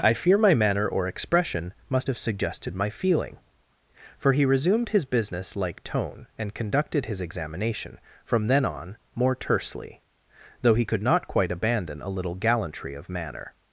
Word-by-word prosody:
I 110 - +6
fear 180 - +5
my 205 -6 +7
manner 105 -3 +3
or 95 -1 -1
expression 95 - 0
must 130 0 0
have 135 - -1
suggested 105 -7 -2
my 100 +2 0
feeling, 175 - 0 0.8
for 135 - +4
he 140 +2 +4
resumed 175 - +3
his 205 -7 +3
business 105 -8 -2
like 90 -4 -3
tone - - -5
and 110 -2 -5
conducted 135 +6 0
his 105 -4 -4
examination 90 +6 -4 0.3
from 110 -2 +1
then 135 +4 +4
on 85 - -5 0.2
more 130 +2 +3
tersely, - - -3 0.6
though 120 -2 +6
he 120 +2 +2
could 110 -2 -2
not 165 +10 +3
quite 90 - +1
abandon 90 -5 -1
a - - -8
little 90 -2 -4
gallantry 105 - 0
of 70 - -12
manner. 85 -6 -7
110 Hz, 165 wpm, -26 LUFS, 90-130 Hz, 0.8 s, my